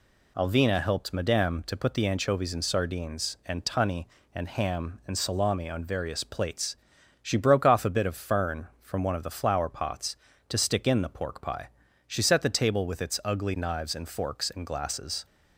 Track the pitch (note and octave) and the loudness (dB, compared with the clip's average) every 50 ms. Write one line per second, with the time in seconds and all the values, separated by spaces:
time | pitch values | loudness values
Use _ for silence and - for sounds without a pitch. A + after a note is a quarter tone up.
0 | _ _ _ _ _ _ _ F#2+ F#2 F#2 G2+ C3 C#3 A#2 G2 F2 D#2+ - G2 F#2 | _ _ _ _ _ _ _ 0 0 4 6 6 6 6 4 4 4 2 0 0
1 | - - - F2+ F2 G2 A#2 A2 F#2+ F2 E2+ D#2+ - - G2 - - B2+ - A#2+ | 0 -4 -4 0 2 4 4 4 4 4 2 -2 -4 -6 -6 -2 -2 -2 0 2
2 | G#2+ G2 F#2+ F#2 - - G2+ F2+ F#2 F2 F2 E2+ E2 - - F#2+ F2+ E2+ F#2 F2 | 2 2 2 0 2 0 0 0 0 -2 -2 -4 -2 0 0 0 0 0 -2 -4
3 | E2 D#2+ D#2 E2 - - - _ _ - F2 F2 - - - B2+ A2+ G2+ F2 E2+ | -6 -6 -6 -6 -6 -6 -8 _ _ -6 -6 -4 -4 -2 0 2 2 2 0 -4
4 | E2 - - _ _ _ _ F2+ F2+ F2 - - G#2+ F#2 F2+ E2+ E2+ E2 F2 - | -8 -10 -18 _ _ _ _ -6 -6 -4 -2 -2 0 0 0 -2 -4 -6 -8 -10
5 | - - G2 - - - F#2 F#2 G2+ G#2 G2+ F2+ E2+ D#2+ D#2+ E2 E2+ E2 F#2+ F#2 | -8 -6 -4 -2 -2 -2 0 2 2 2 2 0 -2 -6 -6 -6 -4 -4 -2 -2
6 | F2 E2 D2+ - - - - - G2+ E2 - - - - - _ _ _ _ - | -2 -4 -4 -6 -8 -6 -4 -4 -2 -2 -2 -4 -6 -6 -6 _ _ _ _ -20
7 | - _ _ _ _ - - G#2+ G2 C3+ C#3+ C3+ - C#3 A#2+ A2 - G#2+ F2+ A2+ | -20 _ _ _ _ 0 0 4 6 6 6 8 8 6 6 6 4 0 0 2
8 | G#2 F#2 E2+ - - - G#2+ G2+ F#2+ E2+ D#2+ D#2 F2 - - _ _ - - F#2+ | 0 0 -2 -6 -2 0 2 2 2 0 -4 -6 -10 -14 -18 _ _ -6 -4 -2
9 | F#2 F#2+ F2+ E2+ D#2+ E2 - - - A2+ G2 F#2 E2 D#2 - - D#2+ C#2+ - - | 0 0 -2 -2 -4 -8 -8 -2 0 2 2 2 0 -2 -2 -6 -6 -6 -6 -6
10 | - - - _ _ - _ _ _ _ - G#2+ - - - G2+ - C3 C3 A2+ | -8 -8 -8 _ _ -20 _ _ _ _ -2 0 0 2 0 2 2 2 2 2
11 | F2 D#2+ - - - D2 - - - - - - - - _ _ _ _ _ _ | 2 -2 -4 -6 -8 -8 -8 -8 -8 -6 -6 -6 -8 -14 _ _ _ _ _ _
12 | _ _ - - G#2 - F3 E3 - B2+ - - B2+ A2 G2+ G2+ F#2 F2 F#2 - | _ _ -4 0 4 4 4 4 2 0 0 2 2 2 2 2 0 -2 -2 -4
13 | F#2 E2+ - - - G#2 G#2 F#2+ G2+ G2+ F#2+ F#2 F2 E2+ E2+ D#2+ D#2+ D2+ - E2 | -4 -4 -4 -4 -2 -2 -2 0 0 -2 -2 -2 -2 -2 -2 -4 -4 -6 -6 -8
14 | E2 - - - F2+ D2 C#2+ - - - - F#2 F2 D#2+ D#2+ C#2+ D2 D2 - - | -8 -8 -4 -4 -4 -4 -4 -4 -6 -6 -6 -8 -6 -4 -4 -4 -4 -4 -6 -8
15 | - - - - - _ _ _ _ _ _ | -8 -8 -8 -8 -8 _ _ _ _ _ _